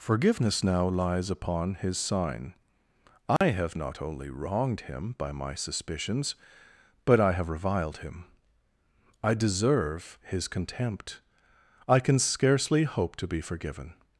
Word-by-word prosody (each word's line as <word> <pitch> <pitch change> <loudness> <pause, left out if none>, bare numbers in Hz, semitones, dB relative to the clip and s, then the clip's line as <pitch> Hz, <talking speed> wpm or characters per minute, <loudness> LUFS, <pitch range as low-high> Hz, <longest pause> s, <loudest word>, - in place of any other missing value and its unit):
"Forgiveness 110 - +3
now 90 -2 +3
lies 90 0 0
upon 90 0 -3
his 90 0 -3
sign. 80 -11 -2 0.7
I - - +5
have 85 -3 -1
not - - -7
only 70 -3 -8
wronged 105 - -2
him 120 +5 -8
by 70 - -5
my 70 -1 -7
suspicions, 135 +8 -3 0.7
but 120 -2 +7
I 95 -3 +6
have 90 -2 -3
reviled 85 -1 -2
him. 90 +1 -13 1.0
I 110 +1 +4
deserve 105 - +1
his 95 -2 -4
contempt, 100 +4 -6 0.7
I 130 +1 +8
can 135 +1 +4
scarcely 140 +4 +4
hope 110 - -2
to 95 - -5
be 85 -2 -3
forgiven." - - -9
95 Hz, 130 wpm, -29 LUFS, 85-115 Hz, 1.0 s, I